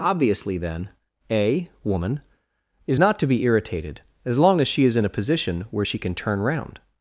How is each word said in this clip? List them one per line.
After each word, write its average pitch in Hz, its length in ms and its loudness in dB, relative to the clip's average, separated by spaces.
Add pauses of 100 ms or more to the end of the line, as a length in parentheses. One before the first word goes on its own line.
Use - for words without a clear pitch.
Obviously 127 560 0
then 85 320 -6 (400)
a 117 400 0 (140)
Woman 98 380 -2 (680)
is 131 120 0
not 202 220 2
to 147 80 0
be 123 160 2
irritated 92 580 -2 (240)
as 123 140 0
long 175 220 4
as 127 80 2
she 139 160 2
is 117 120 4
in 107 80 4
a 98 40 0
position 101 640 -2
where 101 140 -2
she 104 140 -4
can 92 180 -4
turn 101 260 -2
round. 131 400 -4 (200)